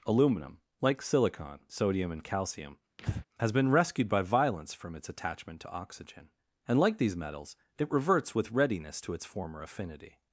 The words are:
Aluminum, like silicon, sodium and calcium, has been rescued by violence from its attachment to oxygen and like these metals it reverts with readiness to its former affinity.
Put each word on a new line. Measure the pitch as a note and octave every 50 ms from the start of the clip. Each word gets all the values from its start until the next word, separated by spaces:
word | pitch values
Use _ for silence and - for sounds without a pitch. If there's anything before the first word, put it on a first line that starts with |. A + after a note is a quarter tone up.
| _
Aluminum, | - G#2+ A#2+ C#3+ D3 A#2 E2+ D2 - E2+ - _ _ _ _
like | - C3 C#3 -
silicon, | - - - C3+ A#2 F#2 - - D#2 C#2+ C#2+ C#2+ _
sodium | _ - - A2 G2+ F#2+ F#2+ F2+ F2
and | E2 D#2+ -
calcium, | - G2+ G2 G2 - - - D2+ C#2+ D2 _ _ _ _ - - - - - - _ _ -
has | A#2 A2+
been | G#2 C3 C3+ C3
rescued | C3+ D#3+ F3 - - - B2
by | F#2+ G#2 G2+
violence | F#2 F2+ A#2 B2 D3 C#3 G2+ D#2+ D2+ - -
from | - - F2 D#2+
its | D#2 - -
attachment | - - - E2+ E2 - - - E2 E2
to | - -
oxygen | F2 F2 F2 - - - D#2 - - D2+ - _ _ _ _ _ _ _ _
and | - A#2+ C3+
like | F3 A3 A3
these | A3 B2+ G#2 F2+
metals | E2+ D#2 D2 D2 D2 D2 - - _ _ _ _ -
it | D3+ D3
reverts | D#3 C#3 C3+ E3+ F#3+ D#3+ - - -
with | A#2 G2+ -
readiness | A2+ B2+ C#3+ C3+ G#2+ F2 D#2 D2+ - -
to | - -
its | F2 E2 -
former | - - G#2+ F2 D#2+ D#2+ D#2
affinity. | D#2 - - - G2 E2+ D#2 C#2+ - D#2 _ _ _ _